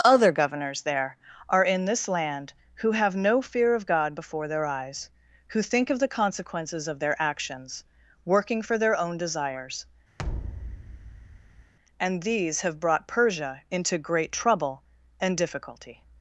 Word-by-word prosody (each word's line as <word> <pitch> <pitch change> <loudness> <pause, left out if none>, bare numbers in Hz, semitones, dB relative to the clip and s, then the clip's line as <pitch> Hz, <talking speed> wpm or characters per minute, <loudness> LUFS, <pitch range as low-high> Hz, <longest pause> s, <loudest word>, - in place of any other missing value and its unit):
Other 250 -7 +9
Governors 145 -2 -1
there 135 -2 -1 0.3
are 185 0 +6
in 185 0 +2
this 220 +4 +1
land 150 -6 -2 0.2
who 220 0 +1
have 205 -3 +3
no 205 +6 +4
fear 240 -2 +2
of 225 -4 -4
God 155 -5 +1
before 155 -2 -7
their 155 0 -1
eyes, 135 - -6 0.4
who 220 - 0
think 245 +6 +2
of 270 - +2
the 275 - +3
consequences 175 - -3
of 155 -2 -6
their 150 +1 0
actions, 135 -4 -3 0.4
working 205 +5 +2
for 230 +2 0
their 220 0 +4
own 170 0 -2
desires, 140 - -4 2.1
and 180 -1 -1
these 185 -8 0
have 175 -5 -2
brought 160 -2 +1
Persia 155 - +1
into 180 -1 0
great 160 +2 -1
trouble 155 - +1 0.4
and 185 -1 0
difficulty. 170 -5 -5
170 Hz, 145 wpm, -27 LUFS, 150-205 Hz, 2.1 s, Other